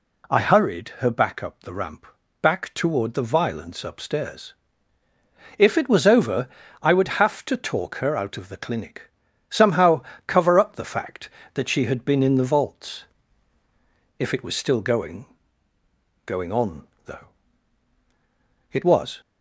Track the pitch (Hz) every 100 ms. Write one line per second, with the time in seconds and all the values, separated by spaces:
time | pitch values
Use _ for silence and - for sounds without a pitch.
0 | _ _ - 117 - 208 156 87 104 -
1 | 123 113 104 - 90 _ - 90 85 80
2 | - _ _ _ 156 180 - - 170 147
3 | 117 135 117 156 156 78 82 - 85 -
4 | - 147 135 - - _ _ _ _ _
5 | _ _ _ _ - - 214 320 277 196
6 | 156 240 113 95 131 - - - 156 185
7 | 190 - 208 - - 254 - 110 90 -
8 | 131 135 101 - 95 95 - 117 98 -
9 | - _ _ _ _ - 214 170 180 151
10 | - - - 185 170 175 208 - 92 104
11 | - - - - - - 127 - 113 127
12 | - 139 135 135 127 147 131 _ - -
13 | - _ _ _ _ _ _ _ _ _
14 | _ _ 123 135 - - - 120 95 117
15 | 80 95 - _ _ _ _ _ _ _
16 | _ _ - 92 87 113 110 76 - _
17 | - - - _ _ _ _ _ _ _
18 | _ _ _ _ _ _ _ 135 175 131
19 | - - _ _